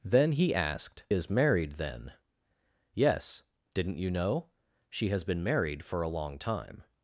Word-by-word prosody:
Then 140 +6 +6
he 175 +5 +4
asked: 75 0 -2
"Is - - +1
married 80 -4 +4
then?" 75 -6 -7 0.8
"Yes, - - +2 0.3
didn't 95 -1 -2
you 95 +1 -2
know? 100 - 0 0.4
She 105 -3 -1
has 100 -4 0
been 85 -1 -2
married 75 -4 0
for 90 -2 -3
a 80 - -1
long 75 -4 -5
time." - - -5
90 Hz, 155 wpm, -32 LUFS, 75-100 Hz, 0.8 s, Then